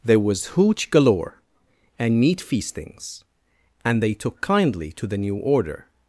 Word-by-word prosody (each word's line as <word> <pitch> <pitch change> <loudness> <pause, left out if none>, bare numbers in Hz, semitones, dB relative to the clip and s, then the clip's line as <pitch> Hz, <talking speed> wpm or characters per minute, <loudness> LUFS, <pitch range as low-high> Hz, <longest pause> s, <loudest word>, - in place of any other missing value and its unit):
There 115 -2 +5
was 105 -1 -2
hooch 210 +4 +3
galore, 145 -5 +3 0.6
and 115 -1 +2
meat 155 +9 +3
feastings, - - -7 0.6
and 115 -1 +1
they 110 -1 0
took 105 - -7
kindly 140 - 0
to 115 - -8
the 100 -1 -5
new 100 0 -3
order. 140 +7 -2
115 Hz, 150 wpm, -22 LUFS, 105-145 Hz, 0.6 s, There